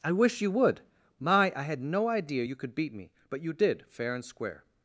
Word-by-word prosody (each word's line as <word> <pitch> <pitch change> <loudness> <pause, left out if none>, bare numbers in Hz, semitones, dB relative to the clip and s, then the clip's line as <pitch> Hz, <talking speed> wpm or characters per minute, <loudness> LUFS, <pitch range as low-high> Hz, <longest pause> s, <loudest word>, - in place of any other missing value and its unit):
"I 160 - 0
wish 235 +5 +4
you 205 - +2
would. 250 +5 +4 0.4
My! 195 -1 +5
I 135 - -5
had 150 -3 -5
no 195 - 0
idea 150 - -1
you 130 +3 -4
could 135 -2 -10
beat 155 -4 -2
me, 95 -6 -15 0.2
but 135 +2 -7
you 165 -1 -4
did 205 +7 +2
fair 120 +1 -4
and 125 -1 -7
square." - - -9
155 Hz, 235 wpm, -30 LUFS, 130-200 Hz, 0.4 s, My